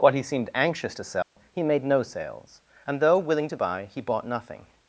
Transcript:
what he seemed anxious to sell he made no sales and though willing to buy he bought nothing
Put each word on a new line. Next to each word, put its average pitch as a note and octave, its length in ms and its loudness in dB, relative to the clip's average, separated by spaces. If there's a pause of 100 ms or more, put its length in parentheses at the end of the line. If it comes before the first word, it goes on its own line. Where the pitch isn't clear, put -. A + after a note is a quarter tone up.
what C#3 140 8
he C3+ 80 0
seemed B2+ 320 -4
anxious D3 400 0
to G2+ 100 -10
sell - 380 -6 (100)
he F3+ 100 -6
made D3+ 220 2
no C3+ 200 4
sales - 580 -10 (260)
and C#3 140 -4
though D#3+ 160 6
willing D#3 320 0
to D3 100 -6
buy G2 300 -2
he G#2 160 -10
bought A2 260 -2
nothing A#2 380 -8 (240)